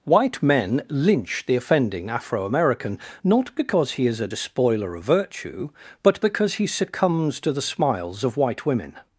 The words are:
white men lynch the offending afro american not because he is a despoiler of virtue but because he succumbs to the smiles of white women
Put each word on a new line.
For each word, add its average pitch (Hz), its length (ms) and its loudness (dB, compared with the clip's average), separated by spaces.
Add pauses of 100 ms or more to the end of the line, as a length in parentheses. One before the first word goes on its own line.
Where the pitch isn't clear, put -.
white 214 380 4
men 131 480 4
lynch 147 560 0
the 131 100 2
offending 110 540 0
afro 113 360 -4
american 120 520 0 (240)
not 233 360 2
because 170 360 0
he 127 140 0
is 113 140 -2
a 101 80 -4
despoiler 107 680 -2
of 85 100 -12
virtue 123 680 -2 (340)
but 196 180 4
because 208 340 0
he 208 120 -2
succumbs 165 720 0
to 151 140 -2
the 139 80 -4
smiles 104 640 -2
of 120 120 -2
white 127 300 -2
women 98 300 -2 (220)